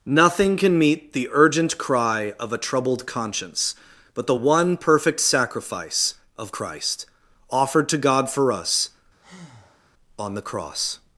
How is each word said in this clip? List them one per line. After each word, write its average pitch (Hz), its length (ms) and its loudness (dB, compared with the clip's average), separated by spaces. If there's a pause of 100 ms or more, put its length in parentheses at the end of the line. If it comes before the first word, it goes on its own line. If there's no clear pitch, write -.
Nothing 175 520 4
can 180 200 4
meet 156 360 2
the 127 180 -4
urgent 156 460 4
cry 110 640 -2
of 113 120 -8
a 117 60 -4
troubled 127 480 -2
conscience 104 720 -6 (380)
but 120 140 -6
the 135 80 4
one 160 440 2
perfect 156 440 2
sacrifice 107 960 -2 (220)
of 110 160 -12
Christ; - 560 -8 (440)
offered 135 380 2
to 160 80 0
God 135 340 2
for 135 220 0
us, - 380 -4 (1300)
on 101 180 -6
the 107 60 -6
cross. - 580 -8 (180)